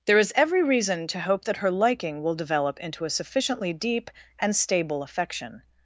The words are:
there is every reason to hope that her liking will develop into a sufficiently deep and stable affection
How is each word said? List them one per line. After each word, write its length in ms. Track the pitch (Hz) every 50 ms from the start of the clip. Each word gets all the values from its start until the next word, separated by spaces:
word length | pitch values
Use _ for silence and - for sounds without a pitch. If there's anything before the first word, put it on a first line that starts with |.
| _
there 100 | - 208
is 160 | 214 208 208 -
every 280 | 254 302 311 359 370 339
reason 420 | 277 269 240 208 190 185 170 165 160
to 100 | - 180
hope 260 | 165 185 196 190 -
that 120 | - 202
her 120 | - 202 190
liking 540 | 180 190 214 240 247 247 - 160 147 147 151
will 100 | 165 165
develop 460 | 160 165 143 160 147 143 143 139 -
into 260 | - 165 156 - 165
a 40 | 156
sufficiently 640 | - - 165 - - 269 262 - 254 254 196 175
deep 380 | 170 156 - 233 233 233 240 - - - - _ _ -
and 160 | 208 208 208
stable 480 | - - - 196 175 165 151 151 143 139
affection 580 | - - - 175 - - - 123 113 110 110 _ _ _ _ _